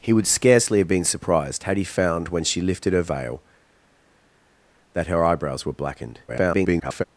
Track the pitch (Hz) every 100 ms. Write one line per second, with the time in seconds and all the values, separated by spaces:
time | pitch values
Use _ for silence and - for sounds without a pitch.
0 | - 113 101 - 127 120 - 104 87 92
1 | 85 - - 85 69 - - 98 92 -
2 | 90 82 82 85 80 90 90 90 101 90
3 | 85 71 62 64 _ _ _ _ _ _
4 | _ _ _ _ _ _ _ _ _ 87
5 | 82 85 85 82 73 65 - 67 73 69
6 | 60 - - - 92 95 90 87 - -
7 | -